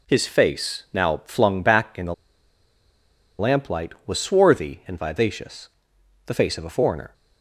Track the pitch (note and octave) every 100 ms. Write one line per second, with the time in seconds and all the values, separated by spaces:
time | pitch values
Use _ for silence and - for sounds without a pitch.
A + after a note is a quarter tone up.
0 | _ C3 - - F#2+ C#2 - - _ F#2+
1 | F2 D2 - - G#2 F#2+ F2+ A2 - -
2 | F2 F2 _ _ _ _ _ _ _ _
3 | _ _ _ - G#2+ C#3 C#3 E2 E2+ -
4 | - F#2 - F#3+ F#3+ B2+ D2+ C#2 - F2+
5 | D#2 D#2 A2+ - - - - _ _ _
6 | _ _ - B2 G#2 - E2 - C#3+ D#2+
7 | - _ _ _